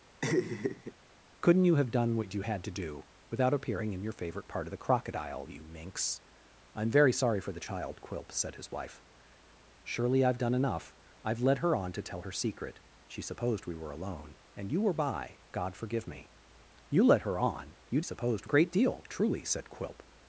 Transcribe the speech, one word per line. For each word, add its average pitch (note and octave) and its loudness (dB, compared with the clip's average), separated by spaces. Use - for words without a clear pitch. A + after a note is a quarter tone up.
Couldn't F3+ 6
you E3+ 6
have C3 2
done A#2 2
what G2+ -2
you G2 0
had G2+ -4
to G#2 -4
do, E2 -6
without B2+ 2
appearing A2 -2
in F#2 -4
your G#2+ -4
favourite F2 -8
part E2+ -4
of E2+ -8
the F#2 -8
crocodile, D2+ -2
you D2+ -12
minx?' D#2+ -8
'I G#2+ -2
am A2+ 2
very C#3 8
sorry A2+ 2
for F#2 -6
the E2 -8
child, F2 -6
Quilp,' - -8
said - -6
his - -12
wife. - -10
'Surely B2+ 2
I've B2+ 4
done A#2+ 0
enough. B2+ 0
I've A2+ -2
led C3 4
her D#3 2
on F#2 -2
to G2 -6
tell F2+ -8
her F#2+ -8
secret - -6
she - -10
supposed A#2 -2
we E2+ -6
were D#2+ -8
alone; D2+ -8
and G#2 -6
you E3+ 0
were G#3+ 2
by, C3 -4
God F#2 -4
forgive A2 -4
me.' - -12
'You F3 6
led C#3 6
her F#2+ 0
on! F#2 -2
You C3 0
supposed A#2+ -2
a - -4
great E3 6
deal - 2
truly!' F#3 0
said - -6
Quilp. - -8